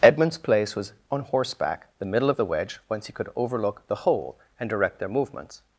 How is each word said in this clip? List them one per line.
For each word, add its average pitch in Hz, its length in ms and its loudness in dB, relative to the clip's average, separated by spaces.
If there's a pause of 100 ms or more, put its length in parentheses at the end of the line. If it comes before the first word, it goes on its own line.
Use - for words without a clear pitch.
Edmund's 151 360 6
place 107 360 0
was 101 180 -8 (180)
on 139 100 -2
horseback 123 640 -4 (140)
the 101 60 -6
middle 120 260 2
of 135 80 0
the 110 80 0
wedge, 85 420 -4
whence 107 200 -6
he - 40 -16
could - 240 -6
overlook 117 520 -2
the 104 80 -2
whole 80 420 -2 (200)
and 117 120 -6
direct 101 280 0
their 95 120 -6
movements. 117 520 -6 (160)